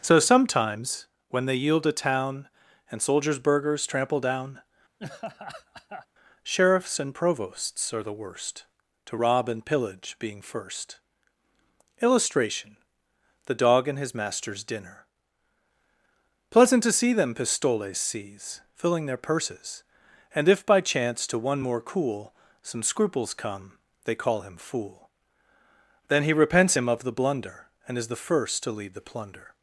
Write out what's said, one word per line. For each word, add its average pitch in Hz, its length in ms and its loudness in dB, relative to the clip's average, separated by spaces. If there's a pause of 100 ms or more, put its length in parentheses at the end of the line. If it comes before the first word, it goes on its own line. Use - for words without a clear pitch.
So, 165 140 8
sometimes, 131 880 2 (240)
when 127 160 -2
they 131 100 0
yield 151 300 0
a 156 60 4
town, 135 560 -2 (440)
And 110 100 -8
soldiers 143 380 0
burghers 147 480 0
trample 135 320 -2
down, 131 420 -6 (1800)
Sheriffs 185 580 0
and 139 140 -6
provosts - 800 -4
are 110 80 -4
the 104 100 -8
worst 104 520 -12 (420)
To - 100 -8
rob 120 360 2
and 113 160 -6
pillage, 110 540 -4
being 104 220 -8
first: - 580 -12 (1000)
Illustration: 156 760 2 (680)
THE 127 80 -2
DOG 123 340 6
AND 139 100 -6
HIS 135 160 -8
MASTER'S 104 480 -6
DINNER. 95 420 -12 (1400)
Pleasant 247 340 8
to 233 100 2
see 240 180 2
them 156 240 2
pistoles 110 640 0
seize, - 640 -8 (160)
Filling 170 280 -2
their 131 120 -6
purses! - 680 -6 (500)
And 151 140 2
if, 196 180 4
by 202 140 6
chance, 120 480 -2
to 120 120 -2
one 135 220 -2
more 123 220 -2
cool 110 520 -4 (280)
Some 113 220 -8
scruples 180 500 0
come, 98 460 -10 (240)
they 117 100 -2
call 113 280 0
him 92 160 -16
fool: - 520 -8 (960)
Then 143 160 4
he 156 120 2
repents 156 440 6
him 123 100 0
of 120 160 0
the 123 140 -4
blunder, 131 520 -2 (200)
And 123 80 -6
is 117 120 -4
the 117 140 -8
first 143 420 -2
to 127 80 -4
lead 104 200 -10
the 98 80 -14
plunder. 98 520 -14 (100)